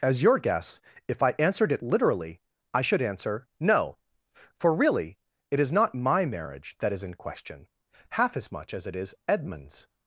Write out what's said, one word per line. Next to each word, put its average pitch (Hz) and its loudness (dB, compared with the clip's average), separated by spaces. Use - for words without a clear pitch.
As 131 2
your 226 6
guess, - -2
if - -2
I 131 4
answered 180 2
it 131 -2
literally, 120 0
I 110 2
should 135 0
answer 107 -4
no. 156 2
For 165 4
really 151 0
it 139 2
is 135 2
not 202 2
my 139 2
marriage 80 -6
that 104 0
is 95 -4
in 90 -8
question, 76 -12
half 240 0
as - -6
much 80 -10
as 92 -8
it 92 -6
is 95 -6
Edmund's. 90 -4